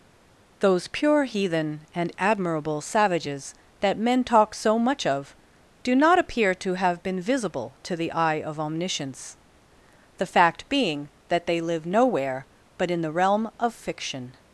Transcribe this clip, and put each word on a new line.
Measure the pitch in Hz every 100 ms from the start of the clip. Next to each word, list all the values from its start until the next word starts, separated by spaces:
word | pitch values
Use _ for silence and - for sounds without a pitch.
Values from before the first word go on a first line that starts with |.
| _ _ _ _ _ _
Those | 202 180 -
pure | - 294 302
heathen | 262 208 196 165 156 151 -
and | 175 170 -
admirable | 190 214 175 160 151 151
savages | - 220 208 175 143 143 - - _ _
that | 202 180
men | 226 254
talk | 247 233 208
so | - 226 226
much | 240 277
of, | 165 139 139 - _ _ _ _
do | -
not | 254 311 370
appear | 349 - 202
to | 185 190
have | 185 185 175
been | 196 185
visible | 175 269 202 143 117 -
to | - 170
the | 165
eye | 165 165 156
of | 120 151
Omniscience, | 151 160 180 - 139 127 - - _ _ _ _ _ _ _ -
the | 185
fact | 202 170 - -
being | 277 208 147 147 _ _
that | 175 175
they | 170
live | 165 165
nowhere | 160 208 262 160 135 131 - _ _ -
but | 180
in | 175
the | 160
realm | 160 190 208 220 -
of | 233
fiction. | - - 165 - 135 127 - _